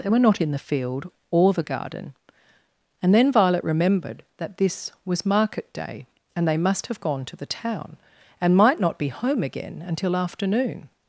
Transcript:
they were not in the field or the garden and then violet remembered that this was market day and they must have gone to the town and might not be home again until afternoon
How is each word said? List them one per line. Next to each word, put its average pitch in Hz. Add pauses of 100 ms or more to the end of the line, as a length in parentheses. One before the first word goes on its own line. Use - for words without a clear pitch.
they 196
were 220
not 233
in 151
the 139
field 135 (200)
or 180
the 170
garden - (880)
and 185
then 262
violet 185
remembered 165 (140)
that 175
this - (120)
was 180
market 208
day 113 (300)
and 170
they 156
must 190
have 233
gone 139
to -
the 143
town - (440)
and 180
might 247
not 170
be 143
home 247
again 139
until 180
afternoon 190 (180)